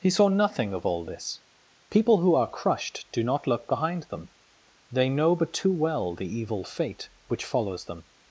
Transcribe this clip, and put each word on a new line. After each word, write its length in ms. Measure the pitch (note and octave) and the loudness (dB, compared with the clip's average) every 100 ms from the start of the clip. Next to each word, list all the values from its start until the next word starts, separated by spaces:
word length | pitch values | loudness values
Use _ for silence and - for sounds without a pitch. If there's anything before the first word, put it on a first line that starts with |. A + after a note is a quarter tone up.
He 80 | F#3 | 2
saw 200 | F3+ G3+ | 4 4
nothing 440 | G3 G3+ - G#2 | 4 2 0 -2
of 100 | F#2 | -2
all 220 | F#2 F2 | 0 -2
this. 360 | E2+ E2+ - - _ _ _ _ _ | -4 -8 -10 -12 _ _ _ _ _
People 300 | G#3+ A3+ G3+ | 2 4 4
who 120 | F3+ | 6
are 160 | D3+ A2 | 4 2
crushed 580 | - - C#3+ - - - | 0 -2 -2 -4 -12 -6
do 120 | - | -2
not 220 | A#2 C#3+ | 0 0
look 240 | - A#2 - | 0 -2 0
behind 380 | C3 D#3+ F3+ - | -2 -2 -4 -8
them. 200 | E2 E2 _ _ _ _ _ _ | -10 -10 _ _ _ _ _ _
They 180 | B2 B2+ | 0 2
know 260 | C#3 D#3+ | 2 2
but 180 | F3 D#3+ | 2 0
too 180 | - F#3+ | 0 0
well 440 | F3+ D#3+ D3 F#2 | 2 0 0 -4
the 100 | E2+ | -4
evil 380 | F#2+ A2+ G#2+ G#2 | -4 -4 -4 -6
fate 480 | F#2 - C#3 F#2+ - _ _ | -6 -4 -4 -4 -14 _ _
which 180 | A#2 | -6
follows 400 | - B2+ G#2 F#2 | -2 -2 -2 -6
them. 200 | - F2 - _ _ | -8 -12 -12 _ _